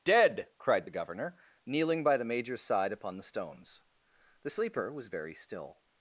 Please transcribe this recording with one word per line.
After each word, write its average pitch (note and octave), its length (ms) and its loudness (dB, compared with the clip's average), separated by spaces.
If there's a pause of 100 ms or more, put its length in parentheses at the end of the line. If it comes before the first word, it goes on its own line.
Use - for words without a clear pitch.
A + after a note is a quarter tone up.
"Dead!" F3 540 6
cried G2+ 300 2
the F#2+ 60 -14
governor, F#2 480 -6 (280)
kneeling D#3+ 360 0
by C#3+ 140 4
the A#2+ 80 -2
Major's A#2+ 360 -4
side G2 320 0
upon F#2+ 240 -8
the G2 60 -12
stones. - 600 -12 (600)
The D3 80 -8
sleeper C#3+ 440 -4
was C3 160 -10
very D#2+ 240 -8
still. D#2 480 -14 (200)